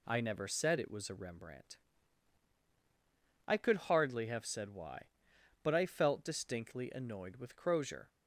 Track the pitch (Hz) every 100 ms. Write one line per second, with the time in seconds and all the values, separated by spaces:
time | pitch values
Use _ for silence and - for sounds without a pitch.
0 | - 120 113 95 98 - 151 165 - 104
1 | - 95 90 85 85 69 - - _ _
2 | _ _ _ _ _ _ _ _ _ _
3 | _ _ _ _ - 208 - 208 - 165
4 | 147 120 113 117 - - 104 98 80 64
5 | - _ _ _ - _ 156 160 185 -
6 | 151 127 - 156 - 120 113 127 123 131
7 | 123 101 92 120 123 - 175 170 135 64
8 | - _